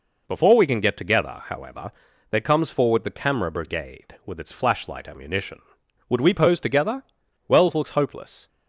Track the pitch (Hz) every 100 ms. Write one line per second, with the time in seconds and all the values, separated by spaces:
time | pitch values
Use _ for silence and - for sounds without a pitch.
0 | _ _ _ 95 175 240 156 113 101 -
1 | 87 107 69 64 - - 65 64 85 _
2 | _ _ _ 110 127 151 160 - 120 113
3 | - - 139 139 85 82 80 82 69 67
4 | - - - 82 78 - 123 104 - 65
5 | 76 69 69 95 - - _ _ _ _
6 | _ 120 151 202 160 175 117 139 170 269
7 | _ _ _ _ _ 135 180 156 147 147
8 | 143 - - - - _